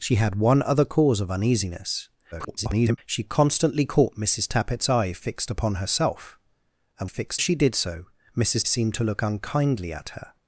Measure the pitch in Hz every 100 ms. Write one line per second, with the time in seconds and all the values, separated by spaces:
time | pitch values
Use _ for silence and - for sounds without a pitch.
0 | - 113 110 98 110 139 135 143 147 -
1 | 151 104 92 92 110 117 95 87 - -
2 | - _ _ 82 - - - 104 117 117
3 | - - - - 147 - 156 147 139 -
4 | 127 - 104 - - 117 - 123 - 123
5 | 95 90 123 - - 104 110 92 92 -
6 | 151 - - - _ _ _ _ _ _
7 | 98 - - - - 160 143 - 92 82
8 | - _ _ - 113 117 - - 110 -
9 | 110 104 107 104 - 147 143 120 87 78
10 | - - - _